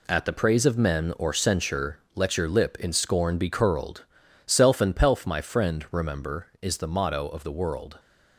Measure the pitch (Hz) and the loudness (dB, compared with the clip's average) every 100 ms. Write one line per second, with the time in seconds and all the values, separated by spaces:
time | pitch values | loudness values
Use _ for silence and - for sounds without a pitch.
0 | - 87 - 85 110 117 131 117 107 80 | 0 -2 0 0 2 4 2 2 2 2
1 | 82 - 82 - 117 92 - 69 71 - | -2 -2 -4 0 2 2 0 -4 -6 -8
2 | _ - 92 - 82 101 92 - 87 82 | _ -4 -2 0 0 2 0 -2 -4 -2
3 | - 92 85 85 90 - 107 73 - - | 0 0 2 0 -2 0 0 0 -6 -14
4 | - _ _ _ - - 135 123 98 92 | -20 _ _ _ -2 6 6 6 0 4
5 | 147 123 - 76 - 120 92 80 - 87 | 4 4 -2 -4 -2 0 0 -2 -4 -4
6 | 80 71 69 76 - _ 95 - 82 90 | -4 -6 -6 -8 -10 _ -6 -6 -4 -2
7 | 92 73 73 80 78 78 87 67 67 - | 0 -2 -6 -8 -8 -4 -4 -4 -10 -20
8 | _ _ _ | _ _ _